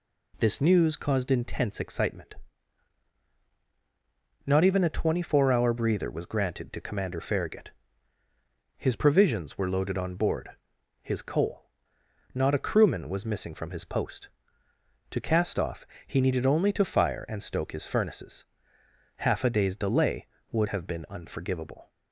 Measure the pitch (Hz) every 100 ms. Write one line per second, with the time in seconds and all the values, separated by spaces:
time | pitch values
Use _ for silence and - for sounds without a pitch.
0 | _ _ _ - 110 - 151 180 160 151
1 | - 135 127 127 123 - 117 - - -
2 | 107 90 - - - _ _ _ _ _
3 | _ _ _ _ _ _ _ _ _ _
4 | _ _ _ _ - 147 185 190 175 -
5 | 160 170 170 147 135 123 120 120 113 104
6 | 62 76 87 110 95 - 78 85 - 101
7 | 95 85 - 101 85 - - _ _ _
8 | _ _ _ _ _ _ _ _ 135 117
9 | 151 156 196 107 76 - 92 92 95 92
10 | 92 92 107 73 - - _ _ _ _
11 | - 98 - 156 120 - _ _ _ _
12 | _ _ _ 127 135 143 - 214 208 95
13 | 71 98 110 107 85 80 82 90 - 113
14 | - - - _ _ _ _ _ _ _
15 | _ 117 - 160 175 101 71 - - -
16 | - 135 131 127 127 156 196 196 196 -
17 | 82 58 53 104 - 90 78 78 - 120
18 | 92 - - - - _ _ _ _ _
19 | _ - 127 107 123 117 98 92 101 123
20 | 131 62 - _ _ 113 107 98 82 85
21 | 78 90 85 - 92 87 76 - - _
22 | _